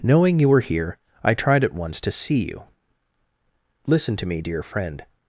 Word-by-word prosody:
Knowing 165 +7 +5
you 140 -2 +5
were 135 -1 +6
here, 80 -4 -4 0.3
I 105 - +4
tried 140 +3 +3
at - - 0
once 85 -2 -7
to - - -2
see - - +1
you. - - -11 1.2
Listen 155 -6 +2
to 95 - -4
me, 85 -3 -5
dear 85 +1 -6
friend 85 -9 -7
110 Hz, 180 wpm, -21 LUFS, 85-140 Hz, 1.2 s, were